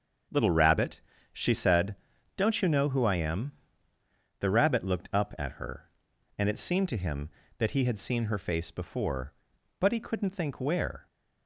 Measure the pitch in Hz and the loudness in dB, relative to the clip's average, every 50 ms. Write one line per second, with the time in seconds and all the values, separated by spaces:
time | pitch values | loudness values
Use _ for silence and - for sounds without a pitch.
0 | _ _ _ _ _ _ - 143 120 95 82 80 78 80 80 - 120 - - - | _ _ _ _ _ _ 0 2 4 4 6 8 8 8 6 4 2 -4 -6 -16
1 | _ _ _ _ _ _ _ - - 123 113 - - 92 87 85 92 98 95 _ | _ _ _ _ _ _ _ -4 0 0 0 2 4 4 4 4 2 0 -6 _
2 | _ _ _ _ _ _ _ - 190 226 214 - - 170 151 139 139 147 131 135 | _ _ _ _ _ _ _ 0 0 0 0 0 0 0 2 2 0 0 0 0
3 | 123 104 95 87 80 78 80 92 127 143 - _ _ _ _ _ _ _ _ _ | 2 2 2 0 0 -2 -2 -4 -4 -6 -10 _ _ _ _ _ _ _ _ _
4 | _ _ _ _ _ _ _ _ - 95 98 113 139 156 139 - - 98 92 87 | _ _ _ _ _ _ _ _ -2 2 2 4 2 2 0 -2 0 0 -2 -2
5 | - - - 101 104 - - - 71 67 - - - 60 64 - - _ _ _ | -2 -2 -2 -2 -2 -2 -6 -8 -8 -8 -6 -8 -10 -10 -10 -12 -16 _ _ _
6 | _ _ _ _ _ _ _ - 101 101 107 - - - 175 190 196 - 127 92 | _ _ _ _ _ _ _ -2 -2 0 0 -2 -2 -2 0 -2 -2 -2 -4 -4
7 | 85 80 71 71 73 73 - _ _ _ _ _ 117 107 - 139 127 123 113 104 | -4 -4 -4 -4 -6 -10 -12 _ _ _ _ _ -2 0 0 0 0 0 0 -2
8 | - - 127 120 117 104 113 98 - - 85 82 82 - - - 90 - - 127 | -2 -2 0 -2 -2 -2 -4 -4 -2 -2 -2 -2 -2 -4 -8 -8 -10 -6 -4 -4
9 | 110 82 69 65 65 - _ _ _ _ _ _ _ _ _ _ 180 202 233 226 | -2 -2 -2 -4 -6 -8 _ _ _ _ _ _ _ _ _ _ 0 0 0 -2
10 | 240 - - 208 208 190 - - 165 147 - - 127 139 170 170 90 64 - - | -4 -6 -6 -4 -4 -4 -4 -4 -6 -6 -4 -4 -2 -2 -2 -2 -2 -4 -6 -12
11 | - _ _ _ _ _ _ _ _ | -16 _ _ _ _ _ _ _ _